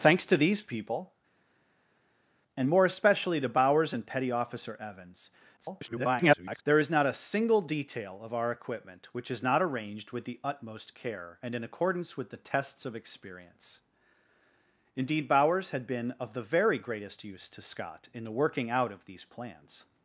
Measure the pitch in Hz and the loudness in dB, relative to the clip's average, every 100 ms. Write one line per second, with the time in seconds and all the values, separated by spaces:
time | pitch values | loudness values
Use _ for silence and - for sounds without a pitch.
0 | 156 180 - 170 156 208 - 117 104 127 | 6 6 4 4 4 2 -4 -8 -6 -8
1 | 185 _ _ _ _ _ _ _ _ _ | -8 _ _ _ _ _ _ _ _ _
2 | _ _ _ _ _ - 131 180 185 - | _ _ _ _ _ 0 4 6 6 6
3 | 208 196 185 160 127 135 135 151 156 120 | 4 4 0 0 2 4 6 6 4 -2
4 | - 135 127 120 120 120 - 110 107 95 | -4 -2 0 0 -2 -6 -10 -10 -12 -12
5 | 90 90 - _ - _ - 190 - 120 | -18 -20 -20 _ -20 _ -14 -14 -10 -4
6 | 131 127 170 - 92 - - 151 147 156 | 0 4 6 4 2 -6 4 4 4 2
7 | 139 - - 208 226 220 156 151 139 120 | 2 0 -4 0 4 2 2 -4 -4 -8
8 | 98 95 113 120 117 117 - 113 95 90 | -8 -10 -6 -2 0 -2 -6 -6 -8 -20
9 | - 120 - 117 127 147 180 127 104 107 | -10 -8 -6 -2 2 4 2 -2 -6 -10
10 | 104 120 113 123 135 - 113 110 - - | -8 -8 -8 -8 -8 -8 -10 -12 -14 -10
11 | 127 101 85 85 123 120 113 - 180 180 | -8 -8 -10 -12 -8 -6 -8 -2 -2 0
12 | 170 - 127 113 - 139 - - 135 113 | -6 -8 -10 -12 -2 -2 -2 -10 -10 -10
13 | - - 101 90 87 _ - - _ _ | -12 -14 -16 -16 -18 _ -20 -20 _ _
14 | _ _ _ _ _ _ _ _ _ - | _ _ _ _ _ _ _ _ _ -6
15 | 131 156 131 143 147 185 180 139 120 123 | -2 -2 4 6 6 2 -2 -6 -4 -4
16 | 120 123 120 123 104 165 220 139 110 107 | -4 -4 -6 -6 0 2 4 0 -4 -6
17 | 101 - 104 92 - - - - 90 80 | -8 -12 -14 -14 -16 -14 -12 -10 -10 -12
18 | - 120 113 110 156 143 117 123 120 98 | -16 -12 -6 0 0 0 0 2 0 -2
19 | - 90 - - 120 78 73 - - _ | -16 -18 -16 -12 -12 -14 -14 -14 -14 _